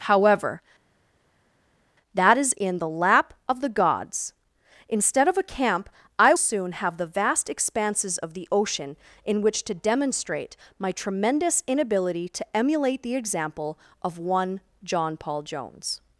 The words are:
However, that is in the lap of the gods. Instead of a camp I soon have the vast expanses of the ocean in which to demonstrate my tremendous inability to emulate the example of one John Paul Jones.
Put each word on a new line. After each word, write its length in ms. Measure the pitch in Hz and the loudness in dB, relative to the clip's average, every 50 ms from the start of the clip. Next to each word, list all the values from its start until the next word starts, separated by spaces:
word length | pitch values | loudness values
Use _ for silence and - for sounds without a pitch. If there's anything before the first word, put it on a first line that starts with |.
However, 600 | - - 208 196 202 208 202 202 - 120 110 - _ _ _ _ _ _ _ _ _ _ _ _ _ _ _ _ _ _ _ _ _ _ _ _ _ _ _ _ _ _ _ | 2 4 4 6 6 6 4 4 0 -6 -6 -8 _ _ _ _ _ _ _ _ _ _ _ _ _ _ _ _ _ _ _ _ _ _ _ _ _ _ _ _ _ _ _
that 240 | 185 185 196 233 | 4 6 8 6
is 160 | 262 285 254 - | 6 4 0 0
in 260 | - 202 185 180 180 | 0 -2 -2 -2 -2
the 100 | 170 160 | -4 -4
lap 440 | 160 165 175 190 220 269 320 - - _ _ | -2 0 4 6 6 4 4 0 -10 _ _
of 140 | - 262 254 | -4 -4 -2
the 80 | 262 269 | -2 -2
gods. 640 | 208 220 185 160 131 92 92 82 - - - - _ _ _ _ _ _ _ _ _ - - - | 2 4 4 4 4 2 -4 -8 -8 -8 -8 -10 _ _ _ _ _ _ _ _ _ -20 -8 -4
Instead 380 | 233 208 202 - - 269 277 | -2 0 0 2 2 4 2
of 100 | 349 359 | 4 2
a 60 | 392 370 | 0 -4
camp 440 | - - 254 262 226 185 175 196 - _ - _ _ _ | -4 -4 -2 0 0 0 -2 -4 -8 _ -20 _ _ _
I 160 | - 214 262 330 | 4 6 6 6
soon 380 | - - - 226 202 185 180 175 | 6 2 -2 -2 -2 -4 -6 -6
have 240 | - 208 180 170 | -4 -4 -4 -4
the 80 | 165 175 | -4 -8
vast 440 | 165 165 196 202 240 311 - - - | -4 -2 -2 0 0 0 -2 -4 -6
expanses 680 | - - - - _ 226 214 208 208 - - 190 180 | -6 -4 -6 -4 _ -2 -2 -2 -2 -4 -4 -4 -6
of 160 | - - 160 160 | -8 -8 -10 -10
the 140 | 185 180 _ | -12 -4 _
ocean 440 | - 202 214 - - - 147 139 151 _ - - - - _ | 0 0 0 0 -4 -6 -8 -10 -14 _ -20 -20 -20 -10 _
in 160 | - 208 214 | -2 -2 2
which 220 | 202 214 208 - - | 2 0 0 0 -6
to 100 | - 202 | -6 -10
demonstrate 840 | 165 - 214 226 269 285 269 - - - - 165 143 135 - - _ - - _ | -4 -2 0 0 2 0 -2 -2 -4 -6 -6 -6 -8 -8 -10 -16 _ -20 -20 _
my 140 | _ 190 190 | _ -4 -4
tremendous 720 | 180 - - 208 190 196 202 226 277 302 349 349 - - _ | -4 -4 -6 -4 -2 0 0 2 2 2 0 0 0 -2 _
inability 600 | - 262 285 302 220 208 190 185 180 170 170 175 180 | -2 -2 -2 0 0 0 0 0 0 -2 -4 -6 -8
to 160 | - - - _ - | -8 -10 -10 _ -2
emulate 480 | 220 240 277 311 302 285 254 262 262 | 0 0 2 0 2 0 -2 -2 -4
the 140 | - 233 247 | -6 -4 -4
example 640 | 269 226 208 196 170 156 156 156 - 151 151 156 _ _ - _ _ | -4 -4 -4 -4 -4 -4 -4 -6 -6 -8 -8 -8 _ _ -20 _ _
of 160 | - 180 165 | -8 -8 -6
one 420 | 170 170 180 185 185 185 185 190 196 _ _ _ _ - | -6 -4 0 0 0 0 -2 -6 -8 _ _ _ _ -8
John 320 | - 185 170 160 160 160 | -2 -2 0 0 -2 -4
Paul 260 | 156 - 160 151 147 | -6 -8 -6 -6 -6
Jones. 600 | 151 - 160 143 120 80 - - - - - - _ _ _ | -6 -8 -10 -10 -10 -10 -16 -12 -10 -10 -10 -10 _ _ _